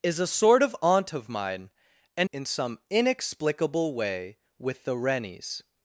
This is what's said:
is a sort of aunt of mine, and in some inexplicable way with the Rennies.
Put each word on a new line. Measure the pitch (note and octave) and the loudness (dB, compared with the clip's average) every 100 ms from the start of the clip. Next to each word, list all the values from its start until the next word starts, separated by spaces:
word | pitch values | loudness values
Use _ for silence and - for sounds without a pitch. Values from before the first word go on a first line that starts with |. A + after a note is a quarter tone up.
is | F3 D#3+ | 0 0
a | F3+ | -2
sort | - G#3+ B3 | 4 6 6
of | C4+ - | 4 2
aunt | E3+ F#3+ F#3+ | 2 2 2
of | D3+ A2+ | -8 -6
mine, | A2 G2 F#2 F#2+ _ _ _ _ - | -4 -2 -4 -10 _ _ _ _ -4
and | F#3 | -4
in | C#3 | -2
some | C3+ - B2+ A2+ _ | -6 -4 -4 -6 _
inexplicable | G#3 B3 B3+ - - D3+ D3+ D#3 D3+ E3 | 2 2 0 -6 -2 -2 0 -2 0 -2
way | A#2+ G#2 F#2 F#2 - _ _ | -2 -4 -4 -8 -14 _ _
with | B2+ B2+ | -6 -4
the | - B2 | -4 -2
Rennies. | B2+ C3 G#2 F2 - - _ _ | 0 0 -4 -12 -12 -12 _ _